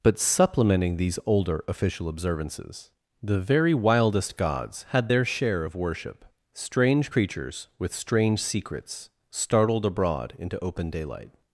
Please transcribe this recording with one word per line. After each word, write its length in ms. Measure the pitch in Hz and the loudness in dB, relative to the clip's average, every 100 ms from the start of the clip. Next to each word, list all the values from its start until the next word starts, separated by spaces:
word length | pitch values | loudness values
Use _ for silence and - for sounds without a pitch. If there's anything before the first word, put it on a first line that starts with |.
But 140 | 113 101 | 4 2
supplementing 800 | - - 185 - 110 92 90 85 | -2 2 2 4 4 4 2 0
these 220 | 90 - - | -2 -2 0
older 360 | 104 90 80 - | 2 2 -4 -4
official 420 | - 98 - 82 | -2 -2 -2 -6
observances, 840 | 80 87 80 76 - - - - _ _ _ | -4 -4 -2 -4 -8 -14 -16 -20 _ _ _
the 180 | 104 101 | -2 -2
very 360 | 92 143 165 | 2 2 4
wildest 600 | 147 107 117 113 101 - | 4 4 6 6 4 -2
gods 520 | - 85 67 55 - - | -2 -2 -2 -6 -12 -2
had 220 | 131 117 | -2 2
their 160 | 123 | 0
share 400 | 127 - 120 92 | 0 -2 -2 0
of 100 | 80 | -4
worship, 500 | 87 87 80 - - - _ _ | -2 -2 -2 -8 -14 -20 _ _
strange 560 | - - 131 127 143 139 | -16 -4 2 4 4 2
creatures 640 | 127 98 - 65 - - _ | 0 0 -4 -10 -12 -18 _
with 160 | 92 | -6
strange 480 | - - 113 110 107 | -6 0 2 4 2
secrets 680 | - 107 - 76 - - - _ _ | -2 -4 -6 -10 -10 -16 -16 _ _
startled 540 | - - 113 110 113 | -8 0 2 4 2
abroad 500 | 104 92 90 73 60 - | -2 0 0 -2 -8 -10
into 220 | 90 - | -8 -6
open 320 | 92 - 82 | -6 -4 -6
daylight. 440 | 80 76 50 - _ _ | -6 -8 -10 -14 _ _